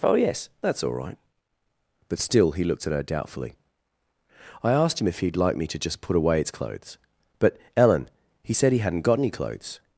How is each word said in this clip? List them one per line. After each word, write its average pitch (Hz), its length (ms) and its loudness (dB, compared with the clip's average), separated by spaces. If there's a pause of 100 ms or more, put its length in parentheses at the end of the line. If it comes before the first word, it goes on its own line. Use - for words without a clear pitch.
"Oh, 196 120 4
yes, - 340 -2 (120)
that's - 220 -2
all 62 100 -2
right." 65 240 -8 (920)
But 90 100 -4
still 95 320 4
he 87 120 -4
looked 85 240 -4
at 78 60 -2
her 73 100 -2
doubtfully. 71 500 -8 (1080)
"I 113 80 2
asked 156 280 2
him 110 80 0
if 87 120 -2
he'd 87 180 -2
like 90 180 2
me 80 120 -4
to 78 120 -8
just - 220 -6
put - 140 -2
away 80 260 4
its - 100 -4
clothes. - 460 -12 (420)
But, - 180 2 (180)
Ellen, 104 340 4 (340)
he 113 100 -6
said 131 220 2
he 123 60 2
hadn't 87 240 -2
got 117 160 4
any 131 120 0
clothes!" - 500 -10 (160)